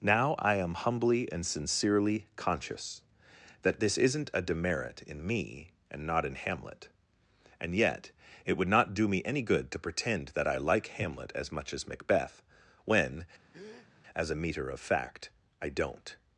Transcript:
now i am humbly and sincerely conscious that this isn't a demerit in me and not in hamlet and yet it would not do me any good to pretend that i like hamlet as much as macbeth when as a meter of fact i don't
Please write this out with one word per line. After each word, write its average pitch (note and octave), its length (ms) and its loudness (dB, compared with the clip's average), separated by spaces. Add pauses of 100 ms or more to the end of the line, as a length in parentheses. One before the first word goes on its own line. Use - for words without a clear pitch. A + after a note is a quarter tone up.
now A#2 380 4
i G#2 160 4
am F2+ 180 0
humbly A#2+ 580 2
and E2+ 140 -4
sincerely G#2 800 2 (100)
conscious - 680 -4 (580)
that - 180 2
this G#2+ 200 2
isn't C3+ 340 2
a - 80 0
demerit E2+ 640 -2
in D2 220 -12
me D#2 460 -4 (200)
and D2 160 -8
not D#2+ 180 0
in C#2 80 -4
hamlet - 560 -8 (680)
and E2+ 160 -4
yet G2 360 0 (340)
it - 120 2
would F2 120 2
not G#2+ 260 4
do G#2+ 140 2
me F#2+ 160 2
any C#3 160 -2
good F2+ 320 2
to - 80 -6
pretend E2+ 500 -4
that D2 180 0
i C#2 100 0
like E2 300 2
hamlet C2 460 -6
as - 180 -6
much D2 220 -6
as C#2+ 140 -8
macbeth - 560 0 (420)
when E2+ 400 2 (920)
as E2 140 0
a D#2 60 0
meter D#2 340 -2
of C2+ 100 -10
fact - 500 -2 (300)
i - 80 -6
don't D2 480 -4 (220)